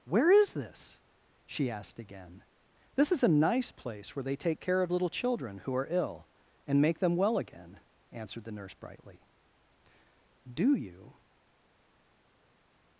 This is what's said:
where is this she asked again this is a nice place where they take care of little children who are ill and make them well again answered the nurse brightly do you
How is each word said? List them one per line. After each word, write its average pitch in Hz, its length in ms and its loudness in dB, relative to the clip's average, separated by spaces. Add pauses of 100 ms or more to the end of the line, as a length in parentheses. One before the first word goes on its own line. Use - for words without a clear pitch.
where 233 260 4
is 403 220 6
this - 480 -8 (440)
she 135 240 -2
asked 104 300 -8
again 95 440 -16 (520)
this 294 160 4
is 320 120 2
a 165 160 6
nice 208 320 2
place 104 440 -10
where 139 80 -4
they 135 120 -2
take 160 240 -2
care 185 220 2
of 175 100 0
little 175 200 0
children 151 500 -4
who 131 160 -4
are 135 140 -2
ill 139 360 -2 (400)
and 143 140 2
make 156 200 2
them 170 180 2
well 208 200 2
again 90 440 -8 (280)
answered 113 360 -10
the 113 60 -10
nurse 101 220 -10
brightly 92 460 -18 (1300)
do 208 220 2
you 104 440 -6 (1800)